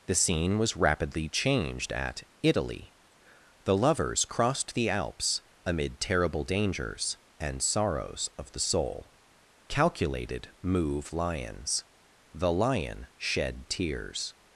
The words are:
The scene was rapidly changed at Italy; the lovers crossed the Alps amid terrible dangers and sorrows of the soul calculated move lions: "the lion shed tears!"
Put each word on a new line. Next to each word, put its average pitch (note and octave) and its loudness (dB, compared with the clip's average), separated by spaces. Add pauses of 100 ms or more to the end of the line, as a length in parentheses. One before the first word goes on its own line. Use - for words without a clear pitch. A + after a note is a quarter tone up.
The F#2+ 0
scene F2 4
was A2 0
rapidly D#2 2
changed E2 -2
at B1+ -4 (180)
Italy; C#2 0 (680)
the G2 6
lovers G2 2
crossed - 0
the A#2 0
Alps F2 -2 (220)
amid D2 0
terrible E2+ 2
dangers F2+ -2 (220)
and C#2 -2
sorrows D2+ 0
of - -10
the - -10
soul - 0 (540)
calculated C2+ 0 (100)
move D#2 0
lions: D#2 -2 (480)
"the E2+ 2
lion E2+ 0
shed B1+ -2
tears!" B1+ -4 (220)